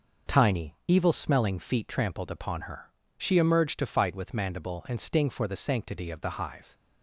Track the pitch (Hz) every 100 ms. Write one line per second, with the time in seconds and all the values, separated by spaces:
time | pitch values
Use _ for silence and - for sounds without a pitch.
0 | _ _ - 139 113 90 78 _ - 180
1 | 170 - - 139 107 95 - 123 - -
2 | 107 87 90 90 - 82 - 73 - _
3 | _ _ - 180 165 165 156 - 127 -
4 | 98 95 92 110 95 90 92 87 - 120
5 | - 160 147 - 104 95 - 123 - -
6 | 87 80 92 - 80 67 - _ _ _